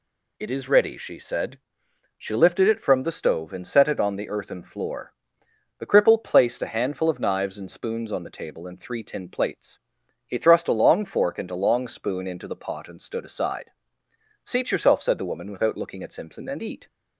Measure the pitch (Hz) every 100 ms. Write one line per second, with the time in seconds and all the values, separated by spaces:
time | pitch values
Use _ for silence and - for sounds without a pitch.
0 | _ _ _ _ 214 135 127 131 85 64
1 | - 82 - 85 95 135 _ _ _ _
2 | _ _ - 110 170 175 190 214 - 131
3 | 131 - 117 85 80 92 90 143 143 127
4 | 101 101 104 104 - 95 87 101 90 65
5 | - _ _ _ _ _ _ _ 117 208
6 | 208 220 - 143 123 - - 110 127 147
7 | 160 135 110 95 98 101 95 - 113 113
8 | 113 98 82 - 82 73 90 92 - 120
9 | 110 101 90 - 101 - - - _ _
10 | _ _ _ 123 165 170 - 113 120 185
11 | 208 117 90 87 90 90 101 120 131 -
12 | 104 92 92 90 95 90 - 78 82 85
13 | - 95 76 - 82 62 - _ _ _
14 | _ _ _ _ - 247 254 180 139 98
15 | - 95 92 80 95 98 110 - - 95
16 | 92 - 82 - - 147 220 - - _
17 | _